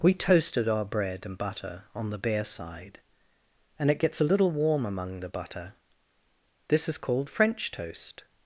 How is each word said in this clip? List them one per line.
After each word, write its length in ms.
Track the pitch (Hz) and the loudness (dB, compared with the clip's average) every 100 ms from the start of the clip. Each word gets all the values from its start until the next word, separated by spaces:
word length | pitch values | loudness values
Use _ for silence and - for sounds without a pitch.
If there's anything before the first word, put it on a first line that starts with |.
We 120 | 170 | 4
toasted 520 | 190 - 175 - 127 110 | 4 4 4 4 0 2
our 160 | 107 | 0
bread 440 | 104 107 95 92 98 | 0 -2 -2 -4 -10
and 100 | 92 | -6
butter 460 | 101 92 92 87 - | -6 -6 -10 -12 -12
on 160 | 110 110 | -6 -4
the 80 | 104 | -2
bare 260 | 117 107 | 0 0
side, 580 | 107 - 82 82 98 - _ _ _ _ _ _ _ - | -2 -6 -8 -12 -14 -20 _ _ _ _ _ _ _ 0
and 140 | 143 | 2
it 80 | 147 | 4
gets 200 | 151 - | 0 2
a 100 | 151 | 2
little 200 | 190 185 | 4 4
warm 340 | 151 156 151 | 4 2 2
among 360 | 113 95 92 92 | 0 -2 -4 -6
the 100 | 90 | -6
butter. 460 | 92 82 92 87 - _ _ _ _ _ _ _ _ - | -8 -8 -10 -12 -16 _ _ _ _ _ _ _ _ 0
This 200 | 160 - | 0 2
is 80 | - | -2
called 320 | - 127 139 | 0 0 -2
French 400 | - 220 226 - | 2 2 2 -8
toast. 540 | - 85 - - - _ _ | -6 -8 -8 -10 -10 _ _